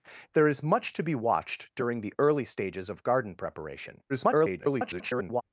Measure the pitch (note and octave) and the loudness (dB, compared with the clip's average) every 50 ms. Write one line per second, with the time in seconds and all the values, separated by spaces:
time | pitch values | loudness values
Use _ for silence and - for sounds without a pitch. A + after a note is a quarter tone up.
0 | _ - - - - _ _ D#3+ D3+ D3+ C#3+ C3 D3 D3+ G3 B3 - - - - | _ -20 -20 -20 -20 _ _ 6 6 6 4 2 2 2 2 2 0 -4 -6 -4
1 | E3+ E3 D#3 A#2+ A2 A2+ G2 D#2 - - - - - _ _ - B2 A#2+ A#2+ A#2 | -2 -2 -2 0 2 2 2 2 0 -4 -10 -10 -12 _ _ -4 -2 -2 -2 -2
2 | G#2 G#2 - - C#3 D3 D3+ C#3+ A#2 - - - G#2 F#2+ E2 F#2+ F#2 G2 F#2+ - | -4 -6 0 2 4 4 4 2 -2 -4 -4 -4 -4 -4 -4 -6 -8 -8 -10 -4
3 | _ B2 B2 C3 A2+ G2+ E2+ - G2 D#2+ _ - D#2 D2 C#2+ - - - - - | _ 2 2 2 0 -2 -8 -8 -10 -8 _ -8 -10 -10 -10 -10 -14 -16 -16 -20
4 | _ _ C3+ B2+ - - - D#3 D#3+ G2 F#2 - - D3 C#3 B2 B2 - - F2+ | _ _ -6 2 2 4 4 6 4 4 0 -2 -2 0 0 0 -2 -4 -6 -8
5 | - - B2 B2 G2+ E2+ A2+ A#2+ - _ | -6 -4 -4 -4 -4 -2 -4 -4 -4 _